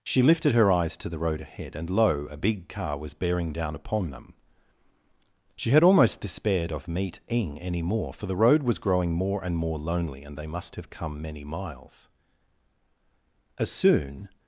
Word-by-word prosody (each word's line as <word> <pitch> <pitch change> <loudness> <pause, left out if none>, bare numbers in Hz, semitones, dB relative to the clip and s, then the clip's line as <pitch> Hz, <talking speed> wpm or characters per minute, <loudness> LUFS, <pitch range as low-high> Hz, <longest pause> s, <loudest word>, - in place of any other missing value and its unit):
She 130 - +2
lifted 150 0 +5
her 110 -4 +6
eyes 85 -2 +1
to - - -4
the 85 -2 -7
road 80 -1 -2
ahead - - -11
and 80 +3 -6
lo, 90 -8 +2
a 75 - -11
big 95 +3 -2
car 75 -1 -4
was 75 0 -9
bearing 85 +1 -2
down 80 0 -4
upon 95 -3 -3
them! 65 - -15 1.2
She 115 - -2
had 155 +4 +7
almost 180 - +6
despaired 95 -3 0
of 75 -2 -6
meet 90 +1 -4
ing 105 -11 -2
any 85 0 -4
more, 105 +7 -2
for - - -8
the 95 -2 -3
road 130 +8 +6
was 120 -3 +1
growing 90 -3 +1
more 95 +4 -1
and 90 -2 -2
more 80 -1 -2
lonely 80 -3 -4
and 75 -1 -12
they 75 0 -7
must 85 +3 -6
have - - -10
come 75 -1 -8
many 75 -2 -8
miles. 75 -3 -9 1.5
As - - 0
soon 70 +8 +3
85 Hz, 185 wpm, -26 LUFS, 75-100 Hz, 1.5 s, had